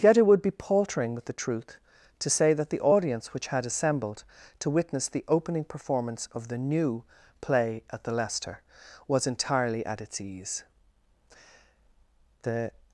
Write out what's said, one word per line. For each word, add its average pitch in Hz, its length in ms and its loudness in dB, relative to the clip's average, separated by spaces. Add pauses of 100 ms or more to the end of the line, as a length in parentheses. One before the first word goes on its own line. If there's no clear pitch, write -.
Yet 220 160 8
it 233 80 8
would 202 160 8
be 196 80 0
paltering 185 640 -2
with 117 120 -12
the - 140 -10
truth - 380 -6 (400)
to - 120 -6
say 156 240 4
that 151 180 -2
the - 80 -4
audience 147 560 2
which - 180 -6
had 123 140 -2
assembled 120 560 -2 (360)
to 156 100 -2
witness 151 400 -2
the - 180 -6
opening 160 380 0
performance 120 680 -4
of 117 160 -10
the 120 100 -6
new 135 460 -2 (380)
play 117 500 0
at 110 120 -12
the 117 80 -4
Leicester 110 500 -6 (460)
was 135 180 2
entirely 123 580 -2
at 107 160 -6
its - 200 -12
ease. 95 440 -10 (1800)
The 117 360 -4 (140)